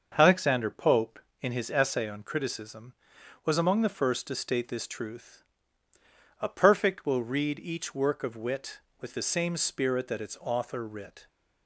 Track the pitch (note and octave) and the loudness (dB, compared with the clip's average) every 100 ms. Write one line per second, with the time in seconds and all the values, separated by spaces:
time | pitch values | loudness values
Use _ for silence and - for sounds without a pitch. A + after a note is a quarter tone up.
0 | _ - D#3+ F3+ C#3+ B2+ A2 - D#3+ B2 | _ 6 6 6 2 2 -2 0 4 4
1 | A2 - _ _ B2+ A#2+ A2+ D3 C3+ C3 | 2 -8 _ _ -4 -4 -2 0 2 0
2 | G#2+ G#2 - D#3 C3 - G#2+ A2 A#2+ _ | -4 -6 -6 -4 -4 -6 -12 -14 -18 _
3 | _ - - - - D3+ E3+ G#3 A3+ - | _ -20 -20 -6 -2 2 4 4 0 2
4 | C3 B2 - C3 - B2 A#2+ A#2 - - | 0 0 -4 -8 -2 -2 -2 -6 -8 -8
5 | A2 A#2 - - _ _ _ _ _ _ | -8 -8 -16 -20 _ _ _ _ _ _
6 | _ _ _ _ G#2+ - F#3+ G#3 G3 F#3 | _ _ _ _ -8 6 6 8 2 -2
7 | D3 B2+ A2+ C#3 D3 C#3+ E3+ E3 - C3+ | -2 -2 -2 -2 -2 -4 -6 -8 -6 0
8 | C#3 C#3+ B2+ A2+ A#2 C3+ - - _ _ | 0 0 -6 -4 -4 -4 -8 -18 _ _
9 | B2+ - - F3 F3 E3+ - - C3 B2+ | -10 -6 -4 -2 -2 -2 -4 0 0 0
10 | B2+ A2 G#2 - B2+ A#2+ A#2+ B2+ A2 G#2+ | -2 -6 -6 -8 -2 -2 -2 -8 -8 -10
11 | G2 - - _ _ _ | -14 -18 -20 _ _ _